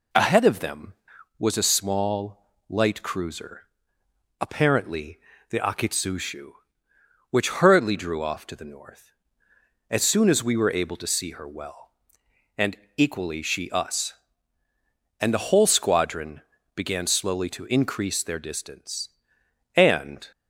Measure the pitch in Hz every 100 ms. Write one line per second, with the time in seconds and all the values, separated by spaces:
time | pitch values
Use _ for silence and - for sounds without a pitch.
0 | _ - - 208 226 98 78 73 82 -
1 | _ - - _ 107 107 98 - 101 98
2 | 101 104 101 101 _ _ _ 98 110 104
3 | - 95 85 78 71 76 _ _ _ _
4 | _ _ _ _ - - 151 135 85 80
5 | 76 82 _ - _ 113 101 104 110 -
6 | 95 92 - 71 69 - _ _ _ _
7 | _ _ _ 127 - - 180 190 107 98
8 | 85 80 78 76 - - 76 71 71 -
9 | _ _ _ _ _ _ _ _ _ 113
10 | - 202 214 127 117 113 107 90 85 87
11 | 87 - 87 76 73 73 73 - - _
12 | _ _ _ _ _ - 101 - _ -
13 | 147 104 87 78 78 - 87 90 82 -
14 | - - _ _ _ _ _ _ _ _
15 | _ _ 110 110 - 196 214 - - 85
16 | 80 85 78 73 _ _ _ - 95 92
17 | 87 - 95 92 90 - 92 127 127 -
18 | 98 - - 82 78 73 - 67 - -
19 | - _ _ _ _ _ _ - 180 80
20 | 69 71 - _